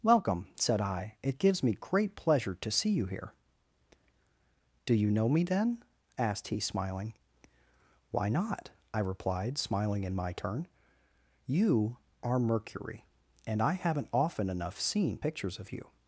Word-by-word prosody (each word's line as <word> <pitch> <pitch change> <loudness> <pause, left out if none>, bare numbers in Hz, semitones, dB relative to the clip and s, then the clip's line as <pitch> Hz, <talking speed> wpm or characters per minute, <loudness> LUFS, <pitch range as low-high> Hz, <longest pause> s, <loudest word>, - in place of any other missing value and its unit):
"Welcome," 200 - +5
said 110 -3 +3
I, 100 +2 -3
"it 135 0 -1
gives 195 +1 +4
me 120 -4 +4
great 200 - 0
pleasure 130 - +2
to 110 +5 -5
see 215 - +4
you 190 - +2
here." 95 0 -8 1.5
"Do 120 - +6
you 105 -1 +4
know 110 +2 +3
me 160 +5 +5
then?" 215 +7 +1 0.3
asked 105 -5 -1
he, 105 - -2
smiling. 95 +1 -3 1.0
"Why 100 - 0
not?" 185 - -1 0.2
I 110 - 0
replied, 95 +5 -2
smiling 100 0 0
in 95 0 -3
my 90 -1 -3
turn. 110 - -4 0.8
"You 125 - +3 0.3
are 125 +1 +2
Mercury, 115 -3 -2 0.4
and 110 0 -1
I 140 +10 +4
haven't 165 -6 -1
often 140 - +1
enough 90 0 -5
seen 205 -5 +1
pictures 150 - -4
of - - -12
you." - - -9
110 Hz, 150 wpm, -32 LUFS, 100-160 Hz, 1.5 s, Do